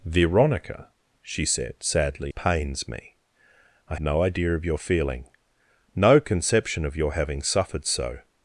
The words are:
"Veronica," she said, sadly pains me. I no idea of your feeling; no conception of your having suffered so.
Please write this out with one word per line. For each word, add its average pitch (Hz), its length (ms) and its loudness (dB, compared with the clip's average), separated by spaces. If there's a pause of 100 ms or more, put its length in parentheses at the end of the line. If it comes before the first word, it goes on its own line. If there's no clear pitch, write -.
"Veronica," 90 840 2 (320)
she - 240 -6
said, - 380 -4
sadly 71 500 -2
pains 73 600 -2
me. - 280 -14 (760)
I 82 100 -4
no 76 220 2
idea 87 340 0
of 78 80 -4
your 80 140 -2
feeling; 69 500 -2 (680)
no 123 280 6
conception 87 640 -2
of 71 100 -6
your 76 160 0
having 73 300 -4
suffered - 440 -2
so. 60 340 -6 (240)